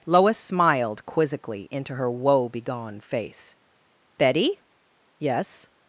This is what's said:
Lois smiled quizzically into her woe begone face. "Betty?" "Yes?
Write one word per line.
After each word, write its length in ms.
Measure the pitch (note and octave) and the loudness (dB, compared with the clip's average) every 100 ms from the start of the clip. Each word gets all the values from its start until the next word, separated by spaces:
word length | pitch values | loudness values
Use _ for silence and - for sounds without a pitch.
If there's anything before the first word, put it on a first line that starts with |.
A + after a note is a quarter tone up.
| - | 6
Lois 300 | F3+ G3 A3 | 6 6 2
smiled 680 | - F#3 E3+ C#3 A#2 G#2+ | -2 2 4 4 -2 -4
quizzically 680 | - - D3+ C3+ - G2+ F#2+ | -4 0 0 -2 -8 -10 -8
into 240 | C#3 C3+ | -10 -8
her 160 | C3 B2 | -4 -4
woe 380 | B2 C3+ C#3 A#2+ | 0 2 4 2
begone 500 | A#2 B2 B2 A2+ G#2 | -6 -8 -10 -10 -14
face. 560 | - B2 F2 - - - _ _ _ _ _ - | -8 -6 -6 -10 -12 -12 _ _ _ _ _ 0
"Betty?" 420 | C3 C#3 C4+ G4+ _ _ _ _ _ _ | 2 2 0 -4 _ _ _ _ _ _
"Yes? 500 | D3 B2 G3+ - - _ | -4 -4 -4 -8 -10 _